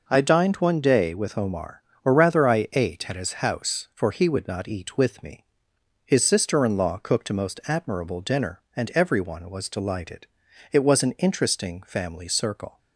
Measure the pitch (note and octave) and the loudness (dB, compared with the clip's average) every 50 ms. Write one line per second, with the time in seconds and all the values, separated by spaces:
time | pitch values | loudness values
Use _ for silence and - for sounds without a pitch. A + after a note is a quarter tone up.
0 | _ _ C3 C#3 C#3 C#3+ D#3+ E3+ F3+ G3 G3 - F3+ E3+ E3+ D#3+ C#3 C#3 C3 A2+ | _ _ 2 2 4 4 4 4 4 2 0 0 0 0 0 2 2 4 4 4
1 | F2 E2 E2+ F#2+ G#2+ F#2+ - A2+ G2+ F#2+ F2+ E2 D#2 - - - _ _ _ _ | 2 0 -2 -4 -6 -4 -4 -4 -4 -4 -4 -6 -8 -12 -14 -20 _ _ _ _
2 | _ C3+ C3 D3+ E3 E3+ E3 E3 C#3+ B2 A#2 A2 G#2 - - C#3 A#2+ F2 E2 _ | _ 4 6 6 6 6 4 4 4 4 4 2 0 0 0 0 0 0 -2 _
3 | - - E2+ F2+ F#2 - - - - A#2 F2+ - - - - - - _ _ - | -12 -10 -8 -8 -8 -8 -6 -2 -2 -2 -2 -4 -6 -8 -8 -8 -10 _ _ -2
4 | - G#2+ - - F#3 F3 D3 G#2 - - F#2+ F2+ F#2 - G#2+ F#2+ F2+ - - - | -2 -2 0 0 0 2 2 -2 -2 -4 -8 -8 -6 -8 -8 -10 -10 -6 0 2
5 | C3 A#2+ - - - D2+ C#2 _ _ _ _ _ _ _ _ _ _ _ _ _ | 0 0 0 -6 -16 -16 -16 _ _ _ _ _ _ _ _ _ _ _ _ _
6 | _ _ D3 B2+ - - G3+ A3 - - - D3+ C3 A2+ G#2 G2 F#2+ E2+ F2 - | _ _ 2 4 4 4 2 2 2 2 2 2 2 2 2 2 0 0 -2 -6
7 | _ - B2+ A2+ _ - G#2+ G2 G2 F#2 - - - - D3+ E3 _ - G2+ F2+ | _ 0 0 0 _ -4 -4 -4 -4 -4 -8 -10 -6 -4 -4 -4 _ -6 -6 -6
8 | F2 E2+ F#2 F2 F#2 - B2+ C#3+ B2 D#2+ E2+ _ _ _ _ B2+ A#2+ - - D#3+ | -6 -6 -8 -8 -4 -2 -2 -2 -2 -4 -8 _ _ _ _ -6 -6 -2 0 0
9 | F3+ F3 D#3 G#2 F2+ E2 D#2+ D#2+ E2+ F2 F#2+ F#2+ F#2+ - - G#2+ G2 G2+ F#2 F2+ | 2 2 0 -2 -2 -4 -8 -12 -12 -10 -10 -10 -10 -8 -6 -6 -4 -4 -4 -6
10 | F2 - - - - _ _ _ _ _ _ - - - - D3 C3 C#3+ C#3 C3+ | -8 -10 -16 -18 -20 _ _ _ _ _ _ -20 -12 2 2 4 6 6 4 4
11 | - B2+ - - - F#3 F#3+ - C3 A2+ - - G#2 F2+ F2 F2+ - _ - G#2 | 4 -2 0 2 0 0 2 2 0 0 0 -4 -6 -8 -8 -10 -14 _ -6 -6
12 | F#2 E2+ E2 D#2+ F2+ F2 - - - G#2+ G2+ - - - _ _ _ _ _ | -4 -4 -8 -10 -8 -6 -4 -2 -2 -4 -6 -6 -12 -14 _ _ _ _ _